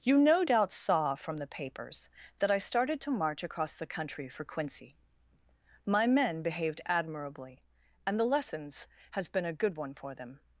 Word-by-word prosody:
You 270 +3 +6
no 310 +5 +7
doubt 225 - +4
saw 155 -4 +4
from 155 +2 -7
the 145 -1 -7
papers 135 -2 -4 0.3
that 200 - +3
I 200 - +5
started 250 +9 +3
to 285 - -1
march 155 - -1
across 160 -2 -2
the 165 - -7
country 145 -3 -6
for 140 +4 -9
Quincy. 155 -1 -3 0.9
My 210 +3 +3
men 250 -11 +3
behaved 160 -1 -3
admirably, 145 -6 -4 0.4
and 200 +3 0
the 230 - +4
lessons 155 - -1 0.2
has 195 -5 -1
been 190 -2 -1
a 170 - -3
good 185 +1 -1
one 145 -3 -7
for 140 -1 -11
them. 130 +2 -15
165 Hz, 175 wpm, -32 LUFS, 150-215 Hz, 0.9 s, no